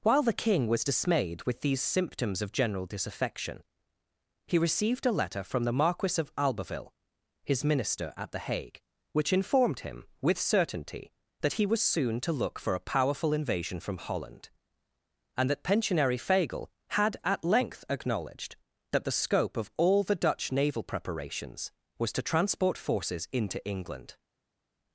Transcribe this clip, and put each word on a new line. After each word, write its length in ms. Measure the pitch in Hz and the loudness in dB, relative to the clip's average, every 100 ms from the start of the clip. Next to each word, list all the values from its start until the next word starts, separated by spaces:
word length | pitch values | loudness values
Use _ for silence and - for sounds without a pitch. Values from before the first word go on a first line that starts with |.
While 200 | 220 285 | 6 4
the 180 | 240 - | 4 2
king 260 | 226 180 117 | 2 4 4
was 160 | 117 | 2
dismayed 600 | - - - 165 90 87 | 2 0 2 2 2 -2
with 180 | - 123 | -4 -2
these 200 | 147 135 | 0 0
symptoms 600 | - 185 185 - 113 92 | 0 0 0 -2 -2 0
of 100 | 101 | -2
general 360 | - 117 98 92 | 0 0 0 -4
disaffection, 720 | 101 113 - 123 - - - - _ _ _ _ _ _ _ - | -4 -6 -4 -6 -4 -8 -10 -16 _ _ _ _ _ _ _ 0
he 100 | 170 | 2
received 480 | 165 - 214 247 | 2 2 0 2
a 60 | 254 | 0
letter 320 | 185 90 101 | 0 -2 -4
from 200 | 95 127 | -2 0
the 100 | 120 | 2
marquis 460 | 127 160 175 190 - | 2 2 2 -2 -2
of 140 | 151 | -4
Albeville, 540 | - 143 107 92 76 53 _ _ _ _ _ | 0 0 0 -6 -6 -8 _ _ _ _ _
his 200 | - 131 | -2 0
minister 480 | 147 147 107 - 78 - | 2 2 0 -2 -6 -6
at 140 | 92 | -8
the 80 | 95 | -6
Hague, 420 | - 101 65 - _ _ _ | -4 -4 -4 -16 _ _ _
which 200 | 151 147 | 0 2
informed 500 | 185 190 262 240 135 | 0 2 2 2 0
him 260 | - 58 - _ | -8 -10 -14 _
with 200 | 139 185 | 0 0
certainty, 720 | - 208 170 87 73 - - _ _ _ | 2 2 2 -4 -6 -10 -12 _ _ _
that 120 | 143 | -2
he 140 | - 202 | 0 2
was 160 | 226 | 2
soon 360 | - 170 123 117 | 2 2 2 0
to 100 | 170 | -2
look 260 | 147 98 - | -2 -2 -2
for 160 | - | -2
a 120 | 92 | -2
powerful 460 | - 139 131 143 156 | 0 2 2 0 0
invasion 480 | 151 131 92 85 87 | 0 0 -2 -2 -6
from 200 | - 92 | -6 -6
Holland; 500 | - 92 58 - - _ _ _ _ _ _ _ _ - | -4 -6 -6 -14 -20 _ _ _ _ _ _ _ _ -2
and 140 | 131 | 0
that 140 | 147 | 0
Pensionary 540 | - 214 - 175 135 123 | 0 0 2 2 2 0
Fagel 520 | - 190 151 67 - _ _ | 2 2 2 -4 -8 _ _
had 260 | - 214 202 | 0 0 0
at 220 | 175 196 | -4 -2
length 400 | 170 208 247 - - | 2 2 0 -8 -6
acknowledged, 680 | 139 123 101 78 - - - _ _ _ | -4 -2 -2 -4 -10 -14 -14 _ _ _
that 120 | 139 | -2
the 80 | - | 0
scope 460 | - - 190 110 120 | -4 0 2 2 -2
of 120 | 104 - | -6 2
all 260 | 175 202 | 4 4
the 140 | 196 196 | 2 2
Dutch 340 | 160 - - | 2 0 -2
naval 320 | 135 147 127 | 2 2 0
preparations 920 | - 92 - 80 73 - 65 53 - _ _ _ | -4 -4 -2 -4 -6 -8 -8 -10 -12 _ _ _
was 120 | 117 | -2
to 80 | - | -2
transport 560 | - 160 196 - 185 - | 0 0 0 2 0 0
forces 500 | - 110 - 85 - | -2 -2 -2 -6 -4
into 300 | 127 104 - 101 | -2 -2 -4 -4
England. 480 | 95 87 67 60 - _ _ _ _ _ _ _ | -4 -6 -10 -12 -20 _ _ _ _ _ _ _